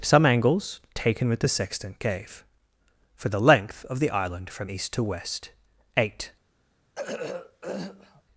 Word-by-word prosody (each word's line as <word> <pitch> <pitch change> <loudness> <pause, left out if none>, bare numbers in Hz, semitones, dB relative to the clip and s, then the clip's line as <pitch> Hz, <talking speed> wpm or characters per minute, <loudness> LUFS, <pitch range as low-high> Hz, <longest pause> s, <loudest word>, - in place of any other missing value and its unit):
Some 150 0 +8
angles 125 - +3
taken 120 +2 +1
with 115 - 0
the - - +4
sextant - - -2
gave, - - -5 0.7
for - - -4
the 100 0 -2
length 120 -4 +6
of 130 0 -6
the 150 0 +2
island 90 -1 -3
from 100 -2 -9
east 95 -1 -5
to 120 - -1
west, 95 -6 -5 0.5
eight. 105 -4 0
115 Hz, 130 wpm, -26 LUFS, 100-130 Hz, 0.7 s, Some